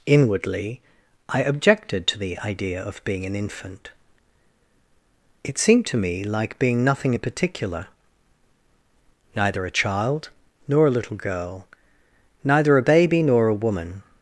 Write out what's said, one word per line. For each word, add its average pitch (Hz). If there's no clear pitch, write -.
Inwardly, 107
I 131
objected 143
to -
the 92
idea 95
of 101
being 95
an 98
infant; 98
it 139
seemed 233
to 127
me 92
like 107
being 123
nothing 135
in 117
particular 95
neither 101
a 87
child 113
nor 147
a 139
little 117
girl, 92
neither 147
a 131
baby 165
nor 120
a 110
woman. 98